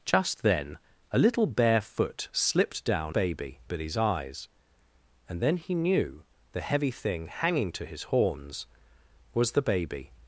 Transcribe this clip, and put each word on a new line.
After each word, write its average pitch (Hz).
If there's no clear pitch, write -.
Just -
then 78
a 107
little 226
bare 113
foot -
slipped -
down 80
baby 78
Billy's 78
eyes 82
and 87
then 151
he 180
knew 151
the 92
heavy 143
thing 85
hanging 147
to 85
his 78
horns 73
was 117
the 143
baby. 82